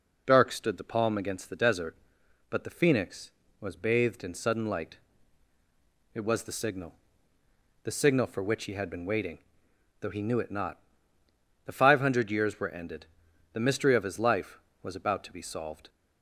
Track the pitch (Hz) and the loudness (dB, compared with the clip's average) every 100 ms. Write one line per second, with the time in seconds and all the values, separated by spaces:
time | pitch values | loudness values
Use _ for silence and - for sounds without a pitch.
0 | _ _ - 131 117 - 113 95 - 113 | _ _ 4 6 6 0 -6 -6 -4 0
1 | 113 104 95 92 - 90 117 92 82 - | 0 0 -4 -8 -10 0 2 2 -4 -10
2 | _ _ _ _ _ 110 - - 170 123 | _ _ _ _ _ -6 -6 2 4 4
3 | 87 - - _ _ _ 104 85 110 120 | 0 -10 -20 _ _ _ -12 -6 0 2
4 | 120 - 92 85 117 113 110 90 82 - | 2 -2 -12 -4 -2 -2 -2 -4 -6 -14
5 | _ _ _ _ _ _ _ _ _ _ | _ _ _ _ _ _ _ _ _ _
6 | _ 113 104 113 - - 113 95 82 - | _ -8 -2 -2 -2 -6 -6 -6 -12 -16
7 | _ _ _ _ _ _ _ _ - - | _ _ _ _ _ _ _ _ -10 2
8 | 147 131 110 - 95 110 - 101 95 87 | 2 4 -2 -4 -2 -2 -4 -6 -6 -6
9 | 87 110 90 78 _ _ _ _ _ _ | -4 -4 -4 -10 _ _ _ _ _ _
10 | 104 98 104 120 - 101 90 - _ _ | -8 -6 -2 -2 -2 -6 -6 -8 _ _
11 | _ _ _ _ _ _ - - 131 143 | _ _ _ _ _ _ -16 6 6 8
12 | 139 120 104 104 107 - 98 87 85 80 | 4 2 0 0 -2 -2 -8 -8 -10 -12
13 | - _ _ _ _ 113 123 131 143 120 | -14 _ _ _ _ -2 0 2 4 4
14 | 95 90 117 101 - - _ _ 101 90 | 2 0 2 2 -2 -18 _ _ -12 -4
15 | 104 98 - 87 - 90 78 78 - _ | -2 -2 -6 -16 -12 -10 -10 -12 -18 _
16 | _ _ | _ _